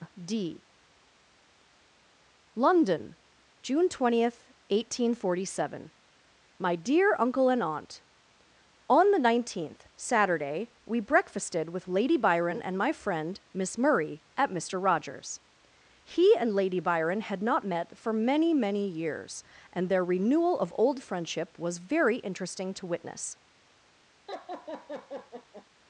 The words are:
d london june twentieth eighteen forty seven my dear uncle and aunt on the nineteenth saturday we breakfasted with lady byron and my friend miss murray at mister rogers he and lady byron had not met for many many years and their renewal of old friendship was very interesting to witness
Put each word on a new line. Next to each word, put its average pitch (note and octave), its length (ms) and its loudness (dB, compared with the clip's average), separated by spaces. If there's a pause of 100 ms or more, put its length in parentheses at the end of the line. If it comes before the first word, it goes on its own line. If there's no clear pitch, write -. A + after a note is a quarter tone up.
(200)
d F3+ 420 -6 (1900)
london A#3 600 2 (460)
june E4 280 0
twentieth A#3 560 0 (240)
eighteen A#3 440 0
forty F#3+ 360 -2
seven D#3 420 -6 (680)
my F3+ 160 0
dear C#4+ 420 2
uncle B3+ 320 2
and B3+ 140 2
aunt D#3 380 -6 (880)
on F4 220 6
the G4 80 4
nineteenth A#3 680 -2 (100)
saturday F3+ 760 0 (160)
we A#3 140 -2
breakfasted G3 720 -2
with F3 160 -8
lady A3+ 300 2
byron F3 460 2
and F#3 140 -4
my A3 140 0
friend F3 480 -4 (140)
miss F#3 240 -6
murray G3+ 440 0 (160)
at C4+ 140 2
mister F3+ 280 -6
rogers D#3+ 600 -2 (640)
he G4 340 6
and A#3 160 0
lady F#3 260 0
byron E3+ 420 0
had F#3+ 220 -6
not B3 220 0
met F3 320 -4
for - 140 -4
many C#4 420 2
many G3+ 340 0
years D#3 560 -6 (280)
and F3+ 160 -2
their F#3 160 2
renewal A#3+ 560 2
of F3 140 -2
old B3 280 2
friendship E3+ 560 -6
was E3+ 200 -4
very B3 400 0
interesting F#3 560 -8
to - 120 -12
witness - 520 -8 (2500)